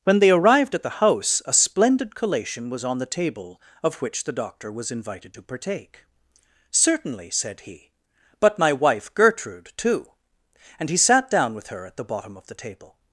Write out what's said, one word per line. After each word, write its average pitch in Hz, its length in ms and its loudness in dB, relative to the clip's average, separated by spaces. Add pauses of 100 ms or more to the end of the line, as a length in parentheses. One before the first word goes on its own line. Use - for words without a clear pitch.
When 196 160 4
they 196 120 8
arrived 220 420 4
at 175 80 -4
the - 160 -10
house 156 480 2
a 131 80 -4
splendid 247 600 2
collation 120 560 -4
was 123 120 -6
on 127 140 -2
the 127 160 -6
table, 107 480 -6 (220)
of 160 180 -2
which - 220 -6
the 139 100 -6
doctor 107 380 -8
was 113 180 -8
invited 104 460 -10
to 101 100 -20
partake. 135 640 -10 (680)
"Certainly," 127 600 -2
said - 360 -6
he, 92 240 -18 (480)
"but 208 200 4
my 156 120 4
wife 131 420 0
Gertrude, 110 600 0
too"; - 380 -2 (680)
and 156 100 -4
he 175 80 -2
sat 254 320 4
down 131 240 2
with 107 140 -12
her 95 180 -12
at 90 120 -16
the 120 100 -10
bottom 101 300 -8
of 92 80 -20
the 117 100 -18
table. - 400 -16 (180)